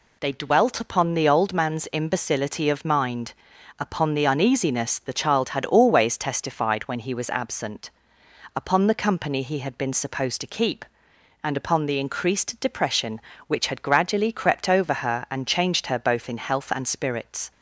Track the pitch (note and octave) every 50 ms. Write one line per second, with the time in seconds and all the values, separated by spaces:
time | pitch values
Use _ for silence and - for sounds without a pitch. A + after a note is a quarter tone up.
0 | _ _ _ _ - C#3+ C3+ _ D3+ C3 C#3+ D#3 G#3 B3+ - - A#3 _ - F#3+
1 | E3+ E3+ E3+ E3 D#3 D3 C#3+ D#3+ F#3+ G3 F#3 F3+ D#3+ D#3 D#3 D#3 - - - D#3
2 | D#3 D#3+ F#3 F3+ - - D#3 C3+ C#3 C3+ - - D#3 C#3+ D3 C#3+ - D#3 D3+ C#3+
3 | C3 B2 A#2+ A#2+ A#2 - - _ _ _ - - - - - _ C#3 _ - -
4 | D#3+ D#3 D3+ D3 D3 C#3+ C3+ D3 F3+ A#3+ C4+ - - D#3 B2 A#2+ A#2 - - -
5 | _ - B2+ - - D#3 C#3+ C3+ C3 - - C#3 - - - G#3+ B3 A#3+ F3+ B2+
6 | A2 A#2 - - - C3+ B2+ - - C3+ - - A#2+ A2 A2 A2 - - B2 A#2+
7 | G#2+ C3+ B2 A#2 A#2+ - - B2+ A#2+ A#2 - - - G#2+ G#2+ - - - _ _
8 | _ _ _ _ _ _ _ - - - _ C3+ - - F#3+ F#3 G3 G#3 A3 -
9 | - G#3+ F#3+ E3 - D3 C#3 C3+ C3 A#2+ D#3 C#3+ B2+ C#3 B2 - C#3 C3 C3 -
10 | - - - - C3+ B2+ - - C3+ - - - A#3 G#3 - - - _ _ _
11 | _ _ _ _ _ _ _ _ - D3+ C#3+ C#3 - - E3+ D#3+ D3+ C#3+ C#3+ C3+
12 | C#3 C#3 - - - F3 G3+ G3 - - - _ - C4 - - E3 C3+ - -
13 | - A2+ A2 A2 - - - - - _ D#3 - - - C3+ - - C#3 C#3+ D3
14 | F3+ - - G3+ G#3 A3+ A3 - - F3+ D3+ - - F#3 F#3 F#3+ F#3 - - -
15 | - A#2+ A#2 A#2+ B2 _ C3 C3+ C3 - - F3 F3+ F3+ E3+ - - - C3 A#2
16 | _ B2+ A#2+ A#2 - - A#2 A2+ - - C3+ C3+ - - - C3+ C3 - - _
17 | - C3+ A#2+ A2 - _ - - - - _ _